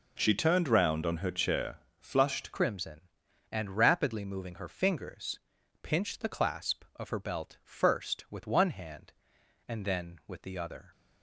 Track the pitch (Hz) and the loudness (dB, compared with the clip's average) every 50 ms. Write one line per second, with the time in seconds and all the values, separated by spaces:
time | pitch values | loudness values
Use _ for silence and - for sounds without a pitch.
0 | _ _ _ - - 107 104 - - 160 175 185 175 143 117 101 90 80 78 78 | _ _ _ 0 2 2 2 4 4 4 4 4 2 4 4 6 6 4 2 2
1 | 78 87 85 80 98 92 90 - - 95 82 69 60 55 - - _ _ _ _ | 0 -2 -2 0 -2 -2 -2 0 0 0 0 0 -2 -4 -8 -12 _ _ _ _
2 | - - - 135 135 139 - - - - - - 180 127 104 90 - 82 76 76 | -20 0 2 2 2 2 0 -8 -10 -10 -2 -2 0 0 0 -6 -10 -10 -12 -16
3 | _ _ _ _ _ _ _ _ _ _ - 110 107 98 95 104 113 131 170 - | _ _ _ _ _ _ _ _ _ _ -4 -4 -4 -2 2 6 6 6 6 4
4 | 156 127 113 107 101 98 98 95 90 90 87 - 95 85 - - 185 196 190 - | 0 -2 -2 -4 -4 -4 -4 -4 -4 -6 -8 -8 -10 -10 -2 0 0 0 2 0
5 | 92 78 - - - - - - _ _ _ _ _ _ _ _ - - 151 170 | -6 -10 -10 -10 -10 -10 -10 -10 _ _ _ _ _ _ _ _ -2 0 0 0
6 | 208 - - - - 220 - - 120 82 78 82 - - - _ - _ _ - | 0 -4 -6 -6 -6 -8 0 0 0 0 0 -4 -6 -6 -6 _ -8 _ _ -10
7 | 110 - - 104 - 104 90 82 80 _ - _ _ _ - - - 170 104 - | -6 -4 -4 -4 -2 -4 -4 -4 -6 _ -14 _ _ _ 0 4 4 4 4 2
8 | - - - - - _ - 110 - 110 110 156 196 185 113 90 87 80 76 - | -2 -8 -8 -8 -8 _ -10 -8 -4 0 2 4 4 2 0 -6 -10 -10 -12 -12
9 | 95 - _ _ _ _ _ _ _ _ _ _ _ - 117 110 95 101 92 90 | -14 -20 _ _ _ _ _ _ _ _ _ _ _ -8 -6 -4 0 0 0 0
10 | 87 85 85 82 _ - 95 - - 95 92 90 85 82 78 - - - _ _ | -2 -6 -12 -16 _ -12 -12 -8 -8 -8 -4 -4 -4 -6 -6 -12 -14 -16 _ _
11 | _ _ _ _ | _ _ _ _